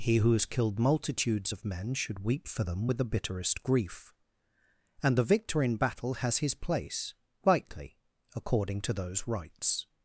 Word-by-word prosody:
He 115 0 +4
who 115 +1 +5
has 110 -3 +4
killed 110 -4 -1
multitudes 120 -6 +2
of 105 -1 -9
men 100 +5 -4
should 110 -6 -3
weep 120 +8 -1
for 110 - -2
them 95 +4 -3
with 125 0 0
the 130 - +2
bitterest 95 -5 -1
grief; 130 -8 -1 0.9
and 135 -3 +4
the 125 - +5
victor 200 - +3
in 120 -4 +1
battle 125 +1 -1
has 120 0 +1
his 140 +3 +1
place - - -3 0.3
(rightly) - - +2 0.4
according 100 0 -1
to 115 - 0
those 95 -1 -3
rites. 110 -9 -1
115 Hz, 165 wpm, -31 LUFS, 100-125 Hz, 0.9 s, who